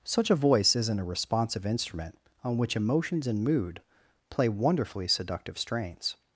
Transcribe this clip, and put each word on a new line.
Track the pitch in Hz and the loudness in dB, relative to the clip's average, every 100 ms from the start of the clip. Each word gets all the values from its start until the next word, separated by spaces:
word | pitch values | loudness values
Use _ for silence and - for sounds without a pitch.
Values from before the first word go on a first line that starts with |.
Such | - - 220 | -2 -2 2
a | |
voice | 170 143 127 - | 4 6 6 6
isn't | 123 113 104 | 2 0 0
a | |
responsive | 90 90 - 113 113 104 | -2 -4 0 0 0 -2
instrument | 101 117 - 82 80 - _ _ | -2 -4 -4 -6 -8 -12 _ _
on | 123 120 | -4 -2
which | 120 | 0
emotions | 113 107 151 160 170 123 | 0 2 0 0 -2 -2
and | 107 | 0
mood | 117 151 87 85 _ _ _ _ _ | 2 0 -2 -8 _ _ _ _ _
play | - 120 | 0 0
wonderfully | 104 127 175 123 101 90 | 2 2 2 -2 -4 -2
seductive | - 92 87 - 78 | -2 -2 -6 -6 -10
strains. | - 117 92 - - - _ | -4 -4 -4 -6 -8 -8 _